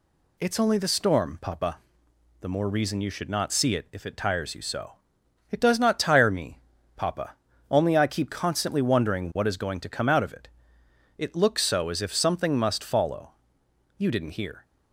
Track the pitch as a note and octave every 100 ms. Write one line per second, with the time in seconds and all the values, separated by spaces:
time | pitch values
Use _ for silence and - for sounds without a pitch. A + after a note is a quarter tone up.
0 | _ _ _ _ F3+ - A3 G#3+ F#3 -
1 | G3+ C#3+ D#2+ D#2+ - E2 F2+ - _ _
2 | _ _ _ _ F#2 F#2+ G2+ G#2 G#2 G2+
3 | G2+ - - G#2 F#2+ - C#3 F2 - G2
4 | - - G#2 F2+ C#2+ - - C2+ - -
5 | _ _ _ _ _ G#3 A#3+ A#3 A#3+ G3+
6 | - C#3+ A#2 F2+ D2 - _ _ _ -
7 | F2+ - - - _ _ _ C#3+ E3 D#3+
8 | C#3+ - C3+ - F3 D3+ - D3+ B2+ B2+
9 | A2 F#2 F2+ F#2+ G#2+ F#2 G2 F#2+ F#2+ -
10 | A#2+ D#3 F#2+ - - _ _ _ _ _
11 | _ - D3+ E3+ G#3 A3+ - F#2+ E2+ E2+
12 | G2 - D#3+ F3 F3 C3+ A2 - - A#2
13 | E2+ A1+ E2 _ _ _ _ _ _ _
14 | G3 A2+ D#2 D2+ F#2 - _ _ _